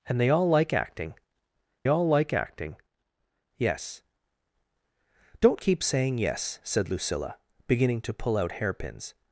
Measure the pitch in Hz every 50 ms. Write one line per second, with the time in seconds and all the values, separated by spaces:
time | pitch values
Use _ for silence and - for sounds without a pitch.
0 | _ - 127 123 120 123 147 170 185 175 160 151 160 - - 92 - - _ -
1 | 82 80 - _ _ _ _ _ _ _ _ _ _ _ _ _ _ 131 151 165
2 | 175 165 151 143 156 - - 87 55 - _ - 80 78 - _ _ _ _ _
3 | _ _ _ _ _ _ _ _ _ _ _ _ 127 104 76 - - - - -
4 | _ _ _ _ _ _ _ _ _ _ _ _ _ _ _ _ _ _ _ _
5 | _ _ _ _ _ _ - - - 240 - - - 196 185 - - - - 131
6 | 131 135 131 117 107 80 - - - - - - _ - - 110 95 - 92 90
7 | - - - 71 69 - - _ _ _ _ _ _ - 123 117 131 123 120 113
8 | - - 120 - - 123 110 104 90 85 - - 107 98 92 _ - 71 55 53
9 | - - _ _ _ _